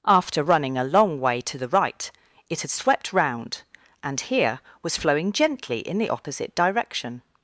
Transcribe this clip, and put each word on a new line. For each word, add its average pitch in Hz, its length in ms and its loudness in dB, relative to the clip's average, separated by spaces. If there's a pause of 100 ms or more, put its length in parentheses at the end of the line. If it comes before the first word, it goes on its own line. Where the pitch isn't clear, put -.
After 180 380 4
running 143 360 2
a 127 60 0
long 160 360 4
way 127 220 0
to - 160 -8
the 127 100 -4
right, 165 420 0 (400)
it - 120 -4
had - 100 -8
swept - 400 0
round, 127 520 -2 (380)
and 139 200 -6
here 143 380 0 (220)
was - 140 -6
flowing 160 360 0
gently 277 480 -2
in - 180 -4
the 220 120 -2
opposite - 460 -6
direction. 175 680 -2 (220)